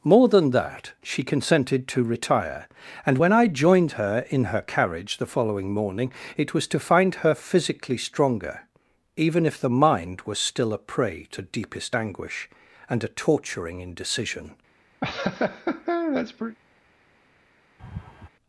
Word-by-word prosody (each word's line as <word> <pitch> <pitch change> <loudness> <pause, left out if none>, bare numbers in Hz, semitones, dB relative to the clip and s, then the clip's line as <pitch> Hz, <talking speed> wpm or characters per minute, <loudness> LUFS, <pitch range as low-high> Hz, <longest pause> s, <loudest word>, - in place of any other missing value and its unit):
More 215 +11 +9
than 195 - +6
that, 125 - -2
she - - -3
consented 135 -4 +1
to 125 - +1
retire, 115 0 -1 0.4
and 130 - +3
when 175 +7 +5
I 235 +1 +7
joined 170 +1 +5
her 105 +3 -1
in 135 -4 +1
her - - -2
carriage 85 +3 -2
the - - -5
following 100 -5 -2
morning, 105 +5 -3 0.2
it 150 +2 -2
was 160 - 0
to - - 0
find 180 +1 +4
her 160 -3 +3
physically 155 -7 -1
stronger, 120 - -2 0.5
even 165 +1 +2
if 150 - -1
the 135 - 0
mind 120 - +3
was 105 -1 -6
still 120 -5 0
a 105 - -4
prey - - -4
to - - -10
deepest - - -6
anguish 110 -5 -5 0.4
and - - -1
a - - -4
torturing 85 +2 -2
indecision. 90 -2 -5
130 Hz, 130 wpm, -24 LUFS, 105-165 Hz, 0.5 s, More